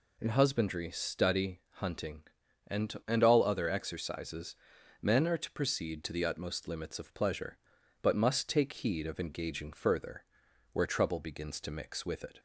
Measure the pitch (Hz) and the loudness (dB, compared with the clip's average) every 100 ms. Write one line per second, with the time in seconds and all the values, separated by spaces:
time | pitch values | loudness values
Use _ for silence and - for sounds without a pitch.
0 | _ _ 127 117 139 131 101 87 85 - | _ _ 0 4 4 4 0 -2 -6 -6
1 | - - 92 95 95 92 _ - 92 82 | -8 2 2 2 -2 -6 _ -6 -4 -4
2 | 78 76 - _ _ _ - 104 107 - | -8 -10 -18 _ _ _ -6 -2 -2 -6
3 | - 113 113 117 104 92 82 98 - 82 | -2 6 8 8 6 2 0 -2 -4 -8
4 | - - - 82 - - _ - - _ | -8 -8 -6 -8 -8 -14 _ -20 -20 _
5 | 98 117 165 165 - - 139 - 82 78 | 2 2 2 0 -4 -4 -4 -2 -4 -6
6 | - 85 85 - 87 - - 82 80 - | -4 -2 0 -2 -6 -6 -6 -6 -6 -10
7 | - - 104 90 - - _ _ _ _ | -12 -2 0 0 -8 -12 _ _ _ _
8 | 101 92 117 135 - 151 139 - 117 82 | 2 4 4 2 0 0 0 -2 -2 0
9 | 78 78 85 71 82 - 76 - 110 - | -2 -4 -4 -2 -4 -4 -10 0 2 2
10 | - - _ _ _ _ _ - - - | -2 -12 _ _ _ _ _ -2 0 2
11 | 90 80 78 76 76 - - 76 - - | 2 0 -4 -8 -8 -8 -8 -8 -8 -8
12 | 87 78 - - | -6 -6 -8 -12